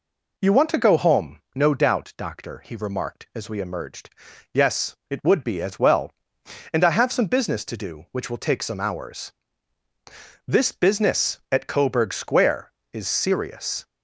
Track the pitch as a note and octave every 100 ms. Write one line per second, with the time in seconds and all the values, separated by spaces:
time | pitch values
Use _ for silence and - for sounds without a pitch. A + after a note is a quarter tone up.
0 | _ _ _ _ F#3+ G#3 D4+ - A3 E3
1 | E3 B2+ D2+ - _ C3 D3 C#3 C#3 F#2+
2 | - - F2+ D#2+ - C#2 - A2+ G#2 G2
3 | D#2 _ - A#2 G#2+ G#2+ F2+ F2 C#2+ -
4 | - _ - - _ C3 C#3 - - -
5 | _ C3+ D#3 F#3+ A#2+ F2+ F#2 - B2+ G#2
6 | C#2 _ _ _ - - - D#3+ E3+ D#3+
7 | A#3+ - F#3+ C4 G#3+ A2 - G#2+ G2 D#2
8 | - B2+ - A#2+ - C3+ - G2 G#2 E2+
9 | B1 - - _ _ _ _ _ _ _
10 | - - - _ - F3+ - - F3+ G#3
11 | G#3 - - - _ C3+ - C#3+ C#3 B2
12 | A2 - - D3+ E3 C#2+ - _ _ A2+
13 | G2+ - F#3+ E3+ D#2+ - - - - _